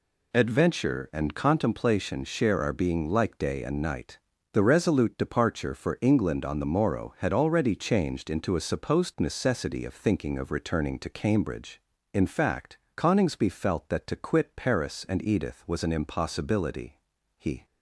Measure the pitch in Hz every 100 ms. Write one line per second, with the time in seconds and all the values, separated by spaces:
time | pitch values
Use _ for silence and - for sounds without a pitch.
0 | _ _ _ 117 113 113 175 - 78 65
1 | 65 78 76 - 139 156 123 104 120 104
2 | - 67 67 - 113 95 71 65 87 85
3 | 78 110 107 _ 73 69 60 71 80 64
4 | - - _ _ _ 110 101 165 175 139
5 | 113 - - - 113 - 69 69 90 -
6 | 123 139 90 71 69 73 71 87 107 62
7 | 57 - 92 98 156 165 127 95 - 113
8 | 71 65 - 82 - 87 - 87 - 160
9 | 180 - 78 - 131 123 - 64 60 -
10 | 117 92 76 67 67 73 - 85 71 65
11 | - - 107 107 78 58 - - _ _
12 | _ 101 92 - 139 69 - - _ -
13 | 160 196 185 - 101 - 101 82 _ 82
14 | - - - 160 - - 131 104 71 -
15 | - 92 107 101 67 - - 85 85 80
16 | 76 - 80 - 73 107 76 65 58 _
17 | _ _ _ _ - 64 _ _